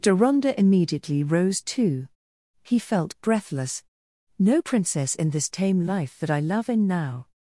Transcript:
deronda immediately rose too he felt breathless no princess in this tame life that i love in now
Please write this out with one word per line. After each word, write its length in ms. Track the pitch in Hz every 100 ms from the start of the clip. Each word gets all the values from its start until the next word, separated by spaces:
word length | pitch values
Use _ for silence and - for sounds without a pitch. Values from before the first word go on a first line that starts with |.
deronda 580 | 208 185 247 285 269 -
immediately 640 | 196 190 165 147 - 143
rose 380 | 147 170 185 190
too 460 | - - 214 131 135 _ _ _ _ _
he 160 | - 240
felt 400 | - 208 156 -
breathless 640 | 220 220 - 139 131 - _ _ _ _ _ -
no 220 | 196 302
princess 540 | - 240 180 156 135
in 160 | - 156
this 180 | 151 -
tame 360 | - 190 190
life 320 | 170 196 139 -
that 120 | 156
i 80 | 147
love 300 | 151 208 233
in 180 | 226 196
now 400 | 175 143 123 - _